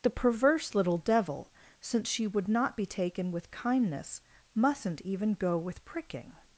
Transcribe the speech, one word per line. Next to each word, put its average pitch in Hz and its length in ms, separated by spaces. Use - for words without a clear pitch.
The 247 60
perverse 247 640
little 180 240
devil, 165 540
since - 300
she 220 180
would 196 200
not 233 280
be 208 100
taken 180 460
with 170 200
kindness, 240 720
mustn't 220 460
even 196 360
go 175 220
with 175 280
pricking. - 480